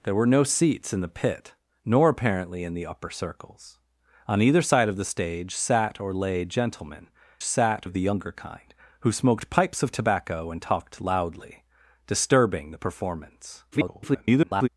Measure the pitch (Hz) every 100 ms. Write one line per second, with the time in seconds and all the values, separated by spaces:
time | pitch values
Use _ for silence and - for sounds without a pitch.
0 | - 98 117 135 139 - 170 - - 98
1 | 87 - 123 78 - _ _ _ - 123
2 | 160 131 120 95 87 90 87 87 80 87
3 | - - 85 - - - - _ _ _
4 | _ _ - 101 117 170 156 135 110 98
5 | 98 - 87 85 90 - - 117 110 -
6 | 101 95 95 90 87 123 120 - 76 76
7 | 87 _ _ _ - - 113 107 92 95
8 | 92 101 87 - 78 78 _ _ - _
9 | 120 - 131 110 - - 185 - 131 -
10 | 110 95 - 82 82 82 - 90 - -
11 | 92 92 87 65 - - _ _ _ _
12 | - 104 - 135 113 87 73 78 92 -
13 | 95 80 76 _ - - _ - 87 -
14 | - 139 - 131 160 98 123